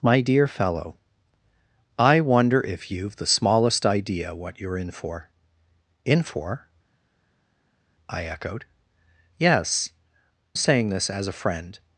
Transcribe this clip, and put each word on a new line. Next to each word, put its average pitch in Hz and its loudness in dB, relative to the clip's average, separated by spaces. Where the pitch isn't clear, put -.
My 123 6
dear 135 2
fellow, 85 -4
I 143 6
wonder 123 4
if - -8
you've 98 -8
the 82 -6
smallest 113 2
idea 98 -2
what 85 -12
you're 92 -6
in 90 -6
for?" 82 -10
"In 156 4
for?" 90 -8
I 87 -6
echoed. 82 -10
"Yes. 160 2
Saying 123 2
this 95 -2
as 98 -6
a - -10
friend. 87 -6